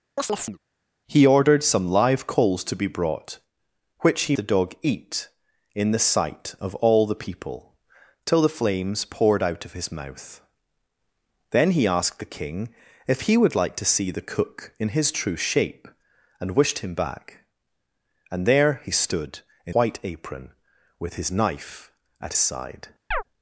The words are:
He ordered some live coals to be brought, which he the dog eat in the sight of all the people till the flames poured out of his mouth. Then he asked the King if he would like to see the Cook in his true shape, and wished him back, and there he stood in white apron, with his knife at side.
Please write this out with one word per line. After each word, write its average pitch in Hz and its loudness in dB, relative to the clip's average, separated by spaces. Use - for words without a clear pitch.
He 143 6
ordered 143 6
some 92 2
live 120 2
coals 98 2
to - -6
be 98 -2
brought, - -4
which - 2
he 143 0
the 107 -4
dog 95 2
eat - -4
in 104 0
the 110 0
sight - -2
of 95 -6
all 110 4
the 104 -2
people - -10
till 165 4
the 156 4
flames 101 -2
poured 104 2
out 87 -2
of 87 -16
his 90 -8
mouth. 71 -12
Then 156 4
he 139 4
asked 87 0
the - -10
King 85 -8
if 131 0
he 220 4
would 226 4
like 90 0
to - -8
see 92 0
the 85 -6
Cook - -6
in 107 -2
his 143 0
true 87 -4
shape, - -2
and 90 -4
wished 139 2
him 90 -6
back, - -6
and 90 -2
there 139 4
he 98 -8
stood - -2
in 85 -8
white 117 2
apron, 71 -12
with 85 -6
his 87 -6
knife 92 -4
at - -10
side. - -4